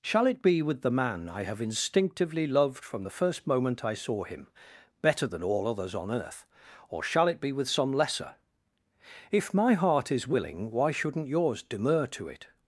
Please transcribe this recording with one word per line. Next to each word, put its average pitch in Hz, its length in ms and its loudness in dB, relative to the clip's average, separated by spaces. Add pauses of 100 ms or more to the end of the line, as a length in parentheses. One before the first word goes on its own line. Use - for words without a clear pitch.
Shall 233 240 4
it 254 140 0
be 175 200 6
with 147 200 0
the 127 100 2
man 117 380 0
I 95 140 -6
have 104 180 -6
instinctively 160 840 0
loved 139 360 2
from 98 220 -8
the 95 60 -8
first - 360 -2
moment 127 400 0
I 110 80 0
saw 104 300 -4
him, 71 240 -10 (540)
better 147 260 2
than 85 160 -6
all 101 240 0
others 98 280 -4
on 95 160 -4
earth, - 340 -6 (440)
or 80 140 -6
shall 170 240 4
it 165 120 -2
be 143 120 -4
with 135 180 -2
some 135 240 0
lesser? - 420 -2 (960)
If - 220 0
my 220 200 4
heart 160 380 2
is 123 160 0
willing, 98 440 -2
why 131 200 2
shouldn't 151 360 -4
yours 147 360 0
demur 131 440 0
to - 200 -10
it?" - 200 -14 (200)